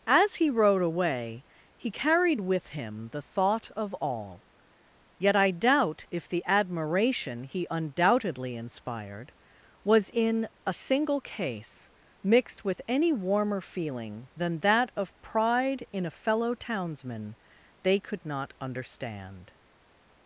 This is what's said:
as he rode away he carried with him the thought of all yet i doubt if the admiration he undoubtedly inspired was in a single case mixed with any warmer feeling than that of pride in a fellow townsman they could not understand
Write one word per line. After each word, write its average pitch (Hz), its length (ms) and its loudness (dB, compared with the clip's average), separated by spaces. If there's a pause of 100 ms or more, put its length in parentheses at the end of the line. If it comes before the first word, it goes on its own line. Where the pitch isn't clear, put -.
as 330 280 6
he 320 140 2
rode 208 320 6
away 143 640 0 (320)
he 220 140 -6
carried 320 520 2
with 185 280 0
him 113 420 -8
the 147 120 -6
thought 202 540 0
of 202 200 -4
all 107 500 -6 (720)
yet 196 180 2
i 196 140 4
doubt 196 640 2
if 175 160 -6
the 170 180 -2
admiration 180 1000 0
he 175 260 -4
undoubtedly 160 840 0
inspired 117 760 -8 (520)
was 214 260 4
in 226 380 0 (180)
a 196 80 -2
single 285 480 0
case - 680 -8 (340)
mixed 226 420 2
with 190 220 -2
any 302 260 2
warmer 202 480 0
feeling 123 760 -6
than 170 240 -2
that 220 360 4
of 196 260 -6
pride 247 680 0
in 185 140 -2
a 160 60 -4
fellow 233 440 0
townsman 127 800 -6 (460)
they 196 180 4
could - 260 -8
not 139 360 -4
understand 107 920 -10 (720)